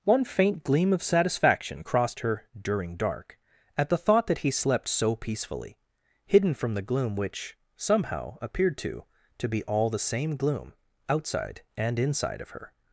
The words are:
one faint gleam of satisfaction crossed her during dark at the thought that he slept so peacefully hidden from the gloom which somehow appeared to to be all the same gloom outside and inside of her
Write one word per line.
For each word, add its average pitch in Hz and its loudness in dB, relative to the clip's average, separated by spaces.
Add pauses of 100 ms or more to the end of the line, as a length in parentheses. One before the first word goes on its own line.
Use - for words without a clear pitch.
one 247 6
faint 196 2
gleam 175 4
of 180 0
satisfaction 165 2
crossed - 0
her 110 -2 (120)
during 95 -2
dark - -4 (400)
at 143 0
the 170 4
thought 220 4
that 165 0
he 139 0
slept - 0
so 113 0
peacefully 73 -8 (480)
hidden 190 6
from 120 -2
the 101 -2
gloom 117 -2
which - -6 (180)
somehow 104 -2
appeared 180 -2
to - -8 (360)
to 117 -2
be 110 -2
all 110 0
the 107 -4
same 143 -4
gloom 131 -2 (360)
outside 143 -4 (120)
and 117 -2
inside 120 -2
of - -14
her - -16 (200)